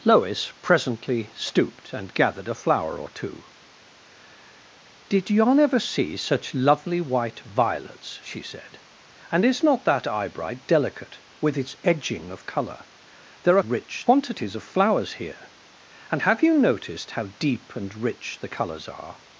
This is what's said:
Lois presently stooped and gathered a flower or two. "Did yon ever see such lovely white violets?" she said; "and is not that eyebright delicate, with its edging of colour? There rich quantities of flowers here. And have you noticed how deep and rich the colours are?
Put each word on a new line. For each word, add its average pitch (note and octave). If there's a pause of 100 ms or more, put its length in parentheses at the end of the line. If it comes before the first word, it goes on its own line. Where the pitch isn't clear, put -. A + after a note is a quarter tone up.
Lois C3+ (100)
presently A#2+
stooped -
and G2
gathered G#2
a A2+
flower E2
or C#2+
two. - (1600)
"Did G3
yon A3
ever C#4+
see F#2+
such -
lovely C#3+
white B2
violets?" G2
she -
said; - (520)
"and F3
is B3+
not D4
that C#3+
eyebright G#2
delicate, - (180)
with D3
its C3
edging A2+
of -
colour? G#2 (560)
There F3+
rich -
quantities A#3+
of G#2+
flowers F#3
here. - (600)
And D#3
have G#3+
you D#4+
noticed A#2+
how A2 (100)
deep C3+
and G2
rich -
the -
colours E2
are? D2+ (180)